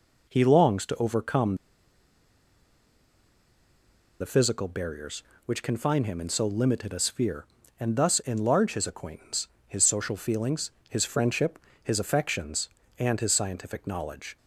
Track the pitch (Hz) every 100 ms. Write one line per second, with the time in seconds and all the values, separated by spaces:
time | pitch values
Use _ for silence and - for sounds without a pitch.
0 | _ _ _ 127 127 151 156 98 - -
1 | 117 110 - 139 110 95 _ _ _ _
2 | _ _ _ _ _ _ _ _ _ _
3 | _ _ _ _ _ _ _ _ _ _
4 | _ _ 92 139 120 113 95 92 87 73
5 | 73 - _ - - 117 - 117 147 151
6 | 104 85 85 - 107 104 127 117 101 90
7 | - - 113 73 - _ - _ 113 113
8 | 170 - - 110 107 156 220 - 90 -
9 | 82 80 - - - _ _ 101 - 104
10 | - 101 - 110 117 156 - _ _ 113
11 | - - 120 - 160 - _ _ - 107
12 | 101 143 151 - 76 - - _ _ -
13 | 123 113 110 - 98 92 - 127 - 90
14 | 76 71 - -